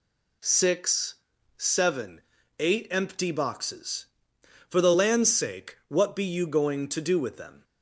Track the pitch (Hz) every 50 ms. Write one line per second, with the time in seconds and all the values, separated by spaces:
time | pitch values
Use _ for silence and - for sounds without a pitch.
0 | _ _ _ _ _ _ _ _ - - - - 185 180 175 175 - - - -
1 | - - - _ _ _ _ _ _ _ _ - - - - 190 180 180 147 131
2 | 110 95 85 80 _ _ _ _ _ _ _ - 151 170 202 226 226 - 180 190
3 | 196 185 - - 185 180 151 151 143 123 107 - - - - - - - - -
4 | - _ _ _ _ _ _ _ _ _ - - - _ - 180 175 180 175 180
5 | 196 214 233 233 226 - - - 143 110 92 95 - - - _ _ _ 139 165
6 | 202 196 - 196 202 185 175 180 180 160 143 156 147 147 143 139 139 135 - 160
7 | 151 151 185 170 131 110 - - 80 78 - 71 _ _ _ _